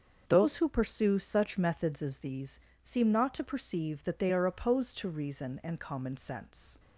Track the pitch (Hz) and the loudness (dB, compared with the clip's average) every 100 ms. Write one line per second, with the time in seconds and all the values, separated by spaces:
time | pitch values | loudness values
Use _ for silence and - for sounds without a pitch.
0 | _ _ _ 175 294 - 320 - 220 - | _ _ _ 6 6 2 0 2 -2 2
1 | 208 196 - 214 202 - 170 160 165 143 | 2 2 2 0 2 0 0 0 -2 -2
2 | 147 135 143 131 135 - _ _ - 247 | -6 -4 -6 -6 -8 -14 _ _ -6 2
3 | 226 220 269 - 285 269 - 175 156 151 | 4 4 2 -2 -6 -6 -4 -2 -2 -4
4 | - - 185 185 180 - 240 254 247 - | -6 0 2 2 2 0 0 2 0 -6
5 | 190 151 143 139 131 135 - 165 - 135 | -6 -4 -6 -6 -8 -6 -6 -8 -6 -6
6 | 131 131 - 123 - - - - _ | -6 -6 -8 -8 -10 -12 -12 -14 _